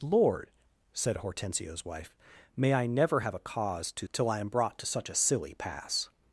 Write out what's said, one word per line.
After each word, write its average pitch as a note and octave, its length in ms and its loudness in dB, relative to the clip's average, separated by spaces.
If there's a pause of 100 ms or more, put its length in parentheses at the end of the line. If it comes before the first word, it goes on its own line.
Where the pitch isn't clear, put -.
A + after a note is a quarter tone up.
"Lord!" D3+ 500 4 (420)
said - 240 0
Hortensio's F2+ 680 -6
wife, E2 300 -10 (400)
"may C3+ 180 4
I B2 140 2
never C3+ 340 4
have A2+ 140 -2
a F#2 60 -8
cause F#2+ 520 -4
to - 200 -8
till A#2 180 0
I G#2+ 100 0
am G#2 100 -4
brought A#2+ 300 0
to - 60 -12
such - 240 -4
a - 40 -10
silly F#2+ 400 0
pass!" - 560 -6 (240)